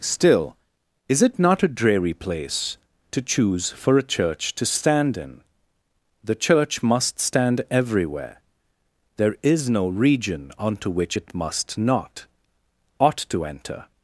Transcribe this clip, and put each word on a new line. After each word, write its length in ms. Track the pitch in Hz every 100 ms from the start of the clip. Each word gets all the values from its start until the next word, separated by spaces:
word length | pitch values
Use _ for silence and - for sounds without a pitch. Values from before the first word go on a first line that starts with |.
"Still, 540 | - - 175 107 76 - _ _ _ _ -
is 140 | 135
it 160 | 240 -
not 240 | 175 185
a 60 | 180
dreary 460 | 123 113 101 87
place 640 | 82 95 82 69 - - - _ _ _
to 100 | -
choose 480 | 127 - 107 90 -
for 280 | - - 135
a 60 |
church 520 | 131 - 85 78 -
to 100 | -
stand 500 | 120 - 156 151 147
in?" 260 | 98 67 62 _ _ _ _ _ _ _ _
"The 100 | 104
church 460 | 107 - 160 147 -
must 380 | 117 120 - -
stand 420 | - 135 123 123 -
everywhere. 720 | 127 120 107 82 71 62 - _ _ _ _ _ _ _ -
There 180 | 107 -
is 260 | 139 165 127
no 180 | 110 92
region 640 | 95 135 139 101 80 69 -
onto 320 | 107 101 104
which 280 | 87 87
it 200 | 107 -
must 440 | 90 80 - - -
not, 480 | 117 127 78 - - _ _ _ _ _ _ _
ought 260 | 147 - -
to 160 | 92
enter. 400 | 76 71 - - - _